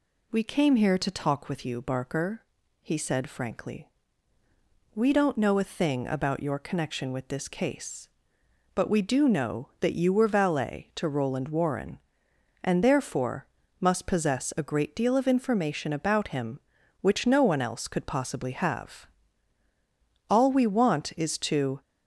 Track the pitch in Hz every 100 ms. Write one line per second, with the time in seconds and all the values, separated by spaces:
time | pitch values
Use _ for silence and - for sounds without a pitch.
0 | _ _ _ 220 220 - 294 247 208 185
1 | 196 - 156 139 - 139 131 120 127 127
2 | 123 160 180 220 _ _ _ _ - 156
3 | - 131 123 - 120 - - 135 147 _
4 | _ _ _ _ _ _ _ _ _ 214
5 | 254 285 285 220 208 196 196 - 170 127
6 | 117 143 139 135 143 139 - 180 151 -
7 | 135 131 - 135 - - 165 - - -
8 | - _ _ _ _ _ _ - - 214
9 | 190 262 294 175 117 101 135 _ 180 -
10 | 175 196 220 208 190 147 117 - - -
11 | 165 143 139 131 135 156 165 120 67 -
12 | _ _ _ _ _ _ 180 180 240 277
13 | - 143 120 139 - _ _ _ 180 180
14 | - 180 151 131 - - 147 147 147 -
15 | 240 262 262 254 - 226 151 - 156 143
16 | 196 214 - 135 113 113 _ _ _ _
17 | 185 202 240 277 247 147 117 110 - -
18 | - 139 135 127 127 131 175 123 98 -
19 | - _ _ _ _ _ _ _ _ _
20 | _ _ _ 208 269 269 233 196 247 151
21 | - - 160 - - 151 135 135 _ _